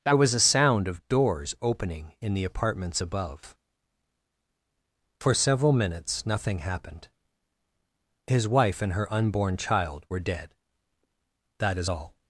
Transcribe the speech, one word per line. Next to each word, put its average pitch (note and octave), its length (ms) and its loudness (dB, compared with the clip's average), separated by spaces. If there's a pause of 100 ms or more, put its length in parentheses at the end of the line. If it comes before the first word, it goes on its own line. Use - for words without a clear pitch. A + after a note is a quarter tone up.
There C#3+ 140 4
was C#3 160 4
a A#2+ 60 0
sound B2+ 480 4
of F2+ 200 -8
doors G2+ 540 0
opening E2+ 600 -4
in G#2 120 -2
the F#2+ 100 0
apartments F#2+ 580 -4
above. F2 560 -8 (1600)
For B2+ 140 2
several C#3 380 4
minutes F#2 540 -2
nothing G#2+ 340 -2
happened. D#2+ 500 -8 (1200)
His A#2+ 200 2
wife A2+ 340 2
and G2 120 -2
her G#2 180 -4
unborn G2+ 460 0
child E2+ 500 -4
were F#2 120 -4
dead F2 340 -6 (1040)
that G2 180 0
is F2+ 140 -2
all. D#2+ 280 -6 (140)